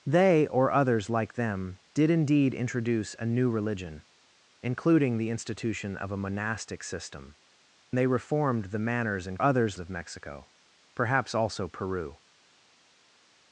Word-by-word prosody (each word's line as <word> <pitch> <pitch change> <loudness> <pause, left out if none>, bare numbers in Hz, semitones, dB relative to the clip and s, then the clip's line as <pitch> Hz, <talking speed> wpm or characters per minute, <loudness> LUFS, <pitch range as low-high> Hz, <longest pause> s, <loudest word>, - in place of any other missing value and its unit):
They 170 -1 +6
or 130 +1 +3
others 120 -7 +3
like 115 -2 -1
them 95 -6 -4 0.2
did 155 +2 +4
indeed 150 -5 +4
introduce 120 -3 -2
a 115 - -5
new 120 +2 +2
religion, 100 -8 -4 0.6
including 125 0 +3
the 110 0 -2
institution 110 -4 -5
of 100 - -7
a 100 - -5
monastic 100 +2 -5
system, 70 +1 -10 0.6
they 125 +1 +3
reformed 130 -4 0
the 110 - -3
manners 110 -4 -1
and 95 0 -8
others 120 -9 +3
of 90 0 -11
Mexico, 70 -6 -11 0.5
perhaps - - +1
also - - -1
Peru. 95 -1 -6
115 Hz, 130 wpm, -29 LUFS, 100-130 Hz, 0.6 s, They